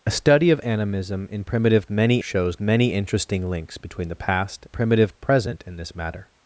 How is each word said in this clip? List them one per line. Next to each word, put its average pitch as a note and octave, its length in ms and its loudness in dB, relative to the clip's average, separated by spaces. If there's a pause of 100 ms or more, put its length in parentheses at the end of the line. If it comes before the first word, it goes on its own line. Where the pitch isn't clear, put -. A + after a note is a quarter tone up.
A - 60 0
study D3 400 4
of D#3 120 4
animism G2+ 680 -2
in G2+ 140 -8
primitive A2+ 460 2
many A2+ 320 2
shows F2+ 400 -2
many A2+ 320 2
interesting F#2+ 580 -2
links E2 280 -8
between E2 320 -8
the E2+ 60 -8
past F#2+ 540 -4
primitive A2+ 440 2
the - 40 -20
present B2 520 -2
in F2 80 -12
this E2+ 220 -12
matter. E2 340 -10 (160)